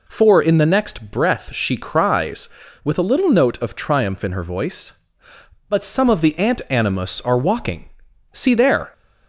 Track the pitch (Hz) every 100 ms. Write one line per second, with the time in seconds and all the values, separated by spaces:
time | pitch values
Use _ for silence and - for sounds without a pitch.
0 | _ - 220 185 165 160 156 196 208 -
1 | 107 117 170 135 - - - 120 - 156
2 | 196 107 80 - - - - _ 147 151
3 | 180 285 381 196 127 - 113 - - 143
4 | 104 95 98 92 85 90 147 - - _
5 | _ _ _ - _ _ _ 151 - -
6 | 254 196 156 151 214 254 - 127 107 95
7 | 92 - 120 123 147 233 - 82 - -
8 | - _ _ - 262 233 262 98 73 _
9 | _ _